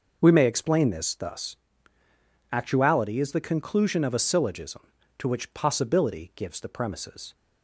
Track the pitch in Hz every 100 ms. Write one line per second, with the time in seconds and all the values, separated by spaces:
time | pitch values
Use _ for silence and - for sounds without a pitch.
0 | _ _ 165 170 127 - - 160 139 82
1 | - - 87 - - - _ _ _ _
2 | _ _ _ _ _ 123 - 131 139 156
3 | 107 117 139 165 - 160 - 208 208 175
4 | 135 120 - 175 120 85 78 - _ _
5 | _ - 127 120 - - 151 - 120 175
6 | 135 85 87 - 90 - - - 85 85
7 | - - - _ _ _